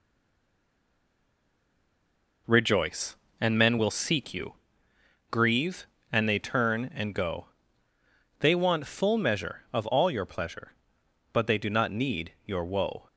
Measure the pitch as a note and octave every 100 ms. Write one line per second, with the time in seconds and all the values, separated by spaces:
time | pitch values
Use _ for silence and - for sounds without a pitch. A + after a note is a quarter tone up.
0 | _ _ _ _ _ _ _ _ _ _
1 | _ _ _ _ _ _ _ _ _ _
2 | _ _ _ _ - A#2 A2+ G2+ D#2+ -
3 | - - _ _ A2+ A2 A2+ A#2 G#2+ -
4 | - A#2+ - E2+ - - _ _ _ _
5 | _ _ _ A2+ A2+ A#2+ E3 F#3 - _
6 | _ A2+ A2 G2+ - C3+ A2+ A2 B2+ -
7 | G#2+ G2 F2 E2 - _ _ _ _ _
8 | _ _ _ _ D3 F3 F3+ E3 C#3 -
9 | G3 A3+ D3 G#2 F2 - _ A#2+ G#2 C3
10 | F3+ A#2+ F2+ - E2+ - - _ _ _
11 | _ _ _ A#2+ A2 G#2+ G#2+ G#2+ G#2 G#2
12 | C#3 F2+ E2 _ - F#2+ F2 G2 E2+ -
13 | -